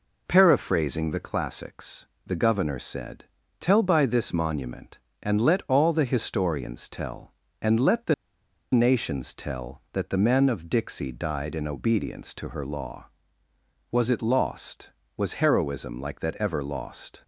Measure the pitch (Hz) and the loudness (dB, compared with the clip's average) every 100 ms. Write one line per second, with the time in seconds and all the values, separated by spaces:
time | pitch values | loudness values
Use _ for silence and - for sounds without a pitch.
0 | _ _ - 180 190 143 - 87 76 78 | _ _ 2 6 8 6 4 2 2 0
1 | 80 87 - 95 71 - - - - - | -2 -2 -4 -4 -4 -8 -12 -12 -14 -14
2 | - _ - 87 117 101 78 65 - 67 | -16 _ -6 0 2 2 0 -2 -6 -8
3 | 57 57 - _ _ _ - 208 190 160 | -10 -14 -20 _ _ _ 2 2 4 2
4 | 135 120 - 85 80 76 62 - - - | 4 2 0 -2 0 -2 -4 -10 -14 -20
5 | _ _ 104 104 123 185 - 135 165 156 | _ _ 0 2 4 2 2 2 4 2
6 | 127 123 - 107 90 76 57 60 - - | 0 0 -2 0 0 0 -4 -8 -12 -8
7 | 69 55 53 _ _ _ 110 113 139 233 | -8 -8 -16 _ _ _ 0 4 2 0
8 | - - _ _ _ _ _ 120 120 127 | 0 -4 _ _ _ _ _ 4 4 2
9 | - 69 64 - 73 65 62 67 _ 95 | 0 -6 -6 -8 -6 -6 -8 -12 _ -6
10 | 90 95 110 131 139 104 82 117 - - | 0 2 4 4 4 2 0 -2 -2 -6
11 | 69 60 80 71 73 78 76 69 117 113 | -6 -4 -4 -2 -4 -4 -4 -2 0 0
12 | 57 50 - - 73 71 69 73 64 50 | 0 -8 -12 -10 -8 -6 -6 -6 -8 -12
13 | - _ _ _ _ _ _ _ _ 120 | -18 _ _ _ _ _ _ _ _ 0
14 | 117 120 113 127 73 - - - - _ | 2 0 2 2 0 -4 -14 -16 -20 _
15 | _ - 101 - 156 117 73 71 65 60 | _ -4 -4 2 4 4 2 -4 -6 -6
16 | 71 71 80 - 104 78 69 69 57 - | -6 -4 -4 -2 -2 -2 -2 -6 -6 -12
17 | - - | -14 -16